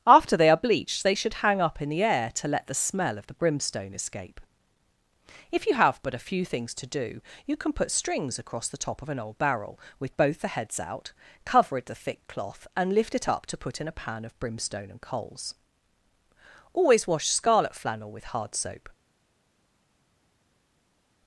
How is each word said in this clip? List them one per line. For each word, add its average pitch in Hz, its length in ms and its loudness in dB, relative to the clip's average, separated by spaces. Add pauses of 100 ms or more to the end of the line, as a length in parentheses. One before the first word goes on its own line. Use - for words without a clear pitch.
After 262 300 10
they 160 140 8
are 160 80 8
bleached, - 460 0
they 196 120 4
should 214 200 -2
hang 202 260 2
up 165 200 0
in 147 80 -4
the 160 140 0
air 135 320 0
to - 120 -4
let 147 200 -2
the - 60 -6
smell 123 440 -2
of 101 100 -14
the - 80 -14
brimstone 127 580 -2
escape. - 460 -10 (1120)
If 339 160 -2
you 415 60 2
have 175 280 4
but 131 120 -4
a - 160 -12
few 185 160 -2
things 120 320 -6
to - 120 -12
do, 127 340 -6 (260)
you 302 100 -2
can 311 160 -4
put - 180 -2
strings 190 480 -4
across 117 300 -8
the - 80 -10
top - 240 -8
of 135 80 -10
an 139 100 -4
old 107 200 -10
barrel, 131 420 -2 (180)
(with 135 160 -8
both 151 260 2
the 208 60 -4
heads - 320 -6
out,) - 320 -8 (320)
cover 226 340 4
it 123 120 -8
with 113 100 -10
a - 20 -20
thick - 280 -10
cloth, - 360 -10 (120)
and 185 180 0
lift 220 180 2
it 254 140 -2
up - 200 0
to - 100 -8
put - 240 -10
in 156 80 -6
a - 100 -12
pan 113 240 -8
of 113 160 -14
brimstone 110 500 -6
and 98 120 -18
coals. - 540 -8 (1160)
Always 285 360 6
wash 160 180 0
scarlet 220 480 2
flannel 110 380 -6
with 107 100 -14
hard 107 320 -6
soap. - 320 -8 (2500)